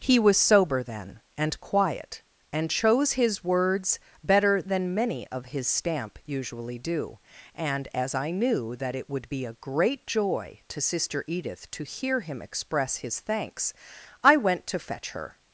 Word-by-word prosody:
He 255 -1 +6
was 210 -4 +7
sober 185 -12 +6
then, 110 -3 -11 0.2
and 155 0 -1
quiet, 195 -7 -1 0.3
and 155 +1 -2
chose 240 - +4
his 230 -6 +1
words 185 +1 +2 0.2
better 200 +3 +5
than 185 -1 -2
many 230 +2 -1
of 125 -1 -9
his 135 -3 -2
stamp 150 -11 -1
usually 120 -4 -6
do, 165 +5 -4 0.3
and, 140 -4 -3
as 125 +2 -2
I 135 +4 -1
knew 185 - 0
that 130 0 -4
it 130 - -8
would 135 -4 -5
be 135 -3 -5
a 115 -1 -10
great 175 - 0
joy 210 -4 -2
to 150 - -7
Sister 150 -1 0
Edith 175 +2 -6
to 150 - -6
hear 260 - -2
him 145 -9 -9
express 135 -5 -2
his 120 -3 -3
thanks, 215 0 -3 0.5
I 290 +3 +11
went 185 -9 +1
to - - -2
fetch - - -8
her. - - -10
160 Hz, 165 wpm, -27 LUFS, 130-200 Hz, 0.5 s, I